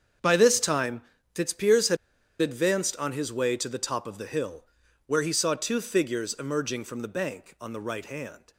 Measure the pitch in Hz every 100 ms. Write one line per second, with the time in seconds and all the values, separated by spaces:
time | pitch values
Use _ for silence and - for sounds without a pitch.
0 | _ _ 170 175 233 - - 143 123 120
1 | _ _ _ - 165 - 202 226 214 175
2 | _ _ _ - 165 123 175 196 180 -
3 | 143 135 135 117 123 123 123 120 - 123
4 | 117 101 101 156 110 80 _ _ _ _
5 | - 151 156 151 165 151 - 233 - 185
6 | 135 120 110 - 139 147 131 123 110 120
7 | 113 127 170 95 - - 117 113 107 110
8 | 101 143 117 - _